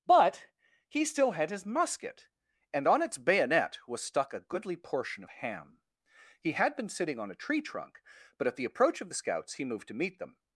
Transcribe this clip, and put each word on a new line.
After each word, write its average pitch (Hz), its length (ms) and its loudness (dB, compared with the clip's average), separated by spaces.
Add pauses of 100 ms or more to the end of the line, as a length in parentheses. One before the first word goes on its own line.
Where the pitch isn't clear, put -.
But 294 420 6 (420)
he 302 160 2
still 277 260 2
had 160 180 -2
his 196 160 -8
musket, - 640 -4 (460)
and 139 140 2
on 196 140 6
its - 160 -4
bayonet 147 720 2
was 120 140 -6
stuck - 320 -2
a 101 80 -8
goodly 180 340 -6
portion - 480 -6
of - 80 -18
ham. 85 540 -12 (580)
He 160 120 -2
had 269 240 0
been 220 120 -6
sitting 156 300 -4
on 104 120 -8
a 87 60 -12
tree 294 260 -4
trunk, - 380 -12 (380)
but 127 80 -2
at 120 100 -2
the 131 80 -6
approach 262 360 0
of 196 100 -12
the - 60 -12
scouts - 400 -6
he 143 100 -8
moved 113 240 -8
to 107 60 -12
meet 185 240 -6
them. - 180 -14 (180)